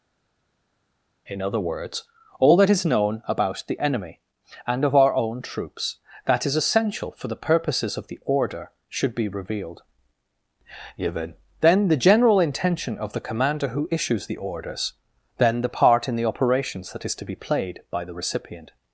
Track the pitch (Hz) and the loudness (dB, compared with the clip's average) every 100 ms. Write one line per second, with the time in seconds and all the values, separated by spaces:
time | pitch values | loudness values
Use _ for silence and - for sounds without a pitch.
0 | _ _ _ _ _ _ _ _ _ _ | _ _ _ _ _ _ _ _ _ _
1 | _ _ - 98 98 110 87 78 87 - | _ _ -10 -6 -2 -2 -4 -6 -8 -10
2 | - _ _ - 135 175 190 196 160 117 | -12 _ _ 2 6 8 6 4 2 2
3 | 104 110 - 98 98 98 - - 147 123 | 2 -2 -4 -2 -2 -4 -6 -2 -2 -2
4 | 87 - _ _ _ - - 123 139 139 | -6 -14 _ _ _ -12 -4 0 4 6
5 | 135 - 113 123 - - 80 - - - | 6 4 -2 -4 -8 -8 -8 -8 -8 -10
6 | _ - - 123 143 143 - 220 220 - | _ -6 0 0 0 -2 0 0 0 -4
7 | 80 - 113 110 - 165 165 - 110 - | -8 -8 -8 -6 0 2 2 -2 -4 -6
8 | - - - 139 117 87 82 _ _ - | -8 -8 -2 0 0 -4 -12 _ _ -4
9 | 131 117 107 98 92 107 85 87 _ _ | -2 0 -4 -4 -6 -6 -6 -12 _ _
10 | _ _ _ _ _ _ _ - - - | _ _ _ _ _ _ _ -20 -18 -6
11 | 90 85 82 - _ _ 160 190 196 147 | -4 -4 -8 -12 _ _ 4 4 4 4
12 | 175 220 240 202 165 139 180 175 - 104 | 6 6 6 4 2 0 -2 -2 -4 -6
13 | 107 113 - 113 135 151 139 123 156 165 | -4 -6 -6 -2 -2 0 -4 -2 -2 -2
14 | - 113 - 101 95 85 - - - _ | 0 -2 -2 -6 -6 -8 -8 -6 -8 _
15 | _ _ _ - 120 120 120 - 131 120 | _ _ _ 2 2 2 -4 4 6 6
16 | - 117 117 - 123 127 131 - - - | 2 -2 -2 0 2 2 -2 -8 -10 -8
17 | 113 - 101 92 - 147 95 87 _ 87 | -6 -6 -8 -10 -2 -2 -2 -8 _ -6
18 | 87 87 - 123 - 85 78 _ _ | -6 -6 -6 -6 -8 -16 -16 _ _